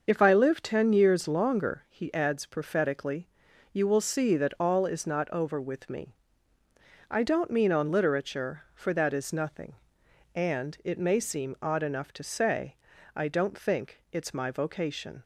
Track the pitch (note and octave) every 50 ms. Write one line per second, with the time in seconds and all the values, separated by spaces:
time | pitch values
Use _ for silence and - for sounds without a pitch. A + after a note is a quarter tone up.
0 | _ - G#3 - G3+ G3 F#3+ G3+ B3 D4+ E4 - - - A3 A3 A3 A3+ G#3+ G3+
1 | G3+ F#3+ F#3 F3 - D#3 D3+ E3 G#3 C4 B3+ G#3 D#3 A2 - - _ _ _ -
2 | E3+ D3+ - E3+ D3+ C#3+ D3 C#3+ - _ - D#3+ D3 - - E3 D3+ C#3 C#3 -
3 | - C#3+ C#3 E3 F3 _ _ _ _ _ _ - _ _ _ G3 G3 G3 G#3 G#3+
4 | G#3+ - - C4+ C4 A#3 F3+ C#3+ C#3+ C#3+ - _ F3 F3 F3+ F#3+ F#3+ E3+ D#3+ D#3+
5 | - E3 D3 D3 D3+ - - E3+ E3 D3 D#3 C#3+ C3 C3+ C3+ C3 - - C3 -
6 | - C#3 _ _ _ _ _ _ _ _ _ _ _ _ _ _ _ - - -
7 | - _ - A3 A#3 - D#4 E4 F4 - A#3 A#3 A3 F#3+ E3+ D3+ D3 D3+ E3 G3+
8 | G3+ D#3 C#3 C#3 - - - C#3+ B2+ C3 D3 D3+ - _ _ - - F#3+ F3 E3
9 | D#3 D3 C#3 C#3 C#3 - - D#3+ D#3 D3 _ - - - C#3+ - _ _ _ _
10 | _ _ _ _ _ _ _ F3 F3 F3 D3 B2+ B2+ D3 D#3 - _ F3+ E3+ -
11 | F3+ F3 F#3+ A#3 A3+ - - D3+ C3 C3+ C3 _ - D#3+ D#3 D#3 D#3 D3 C#3 C3+
12 | C#3+ - _ - D3 - - - A3+ A3 D3+ - C3 C3+ - _ _ _ - -
13 | - - _ - D#3 D3+ D3 F3 F#3 G#3 G3 - - - F#3 B2+ G#2 - - _
14 | _ _ - E3+ - - - C3+ C3 B2+ B2+ - C#3+ D#3 - - E3+ D3 C#3+ -
15 | - - - C3+ -